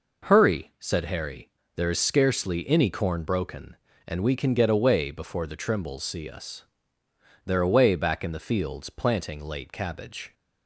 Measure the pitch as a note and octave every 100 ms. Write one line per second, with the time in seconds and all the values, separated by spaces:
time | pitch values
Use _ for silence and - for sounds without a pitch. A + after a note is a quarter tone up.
0 | _ _ - G#3 D3+ D#2 - _ - F#2
1 | D2+ F2 D2+ C#2 - _ _ - F2 E2+
2 | - D3+ C3+ - G2 F2 - E3 A2+ -
3 | G2 E2+ D#2+ F#2 F2+ D#2 C#2 - _ _
4 | - F2 A2 C3 - A#2 A2+ G#2+ B2 G2
5 | C#2+ D#2+ D#2 F2+ D#2+ D#2 - A2 D#2 C#2
6 | - F2 D2 A#1+ - - _ _ _ _
7 | _ _ _ _ - F#2 F2+ A#2 B2 E2+
8 | E2 D#2+ F2 D#2+ - A2 D2 C#2 - -
9 | B2 A2+ E2+ D2+ D2+ D2 C2+ - F#2 D#2+
10 | - - - _ _ _